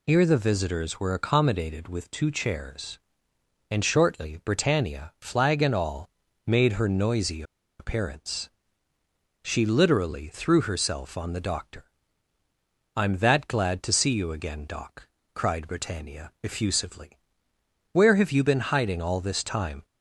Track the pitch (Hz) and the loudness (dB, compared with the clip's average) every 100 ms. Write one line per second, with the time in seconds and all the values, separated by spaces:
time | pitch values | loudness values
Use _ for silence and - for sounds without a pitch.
0 | - 165 175 147 107 98 92 85 82 - | 4 4 6 4 4 2 0 -2 -4 -4
1 | 95 92 - 147 147 90 80 78 80 87 | -2 -2 2 2 4 0 -4 -8 -8 -8
2 | - - 156 147 120 78 67 - - - | -8 -4 -2 0 -2 -4 -8 -14 -14 -16
3 | _ _ _ _ _ _ _ 107 - 147 | _ _ _ _ _ _ _ -2 2 4
4 | 185 - 80 80 - 104 139 156 101 69 | 2 0 -10 -8 -4 -2 0 0 -2 -6
5 | 76 _ - 123 135 151 147 107 80 71 | -12 _ -4 0 0 2 2 2 -2 -4
6 | - _ _ _ - 120 123 101 110 95 | -14 _ _ _ 0 4 4 2 2 2
7 | 107 117 92 80 82 _ _ - - 113 | 2 0 -2 -6 -10 _ _ -12 -4 -2
8 | 90 71 - - - _ _ _ _ _ | -4 -6 -8 -8 -10 _ _ _ _ _
9 | _ _ _ _ - - 110 117 180 123 | _ _ _ _ -2 0 2 4 4 4
10 | 85 73 76 - - 165 113 87 - 73 | 0 -6 -10 -6 2 2 2 -2 -2 -4
11 | 67 - 85 87 92 78 - - _ _ | -8 -8 -4 -4 -4 -6 -8 -18 _ _
12 | _ _ _ _ _ _ _ _ _ - | _ _ _ _ _ _ _ _ _ -2
13 | 101 95 117 147 - 113 92 90 - - | 0 2 4 2 0 0 0 -2 0 0
14 | 143 113 85 78 78 76 73 73 - - | 0 0 -2 -4 -8 -8 -10 -10 -12 -18
15 | - _ _ - 104 82 80 87 - 85 | -20 _ _ -2 -2 -2 -6 -8 -6 -8
16 | 76 73 82 _ 107 - 104 - - - | -10 -14 -16 _ -10 -2 0 0 -4 -14
17 | - _ _ _ _ _ _ _ _ 170 | -20 _ _ _ _ _ _ _ _ 6
18 | 220 202 202 139 139 135 - 143 113 87 | 6 6 4 4 4 2 2 0 0 0
19 | 85 92 95 - - 113 85 69 _ _ | 0 0 -2 -4 -4 -4 -4 -6 _ _